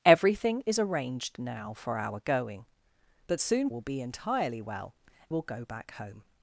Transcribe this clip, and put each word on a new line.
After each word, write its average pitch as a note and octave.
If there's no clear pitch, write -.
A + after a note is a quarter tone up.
Everything G#3
is A3
arranged C#3
now A#2
for A#2+
our G#2+
going, A#2
but E3+
soon C4
will A#2+
be C#3
entirely B2+
well, G#2
will D#3+
go A#2+
back -
home." G#2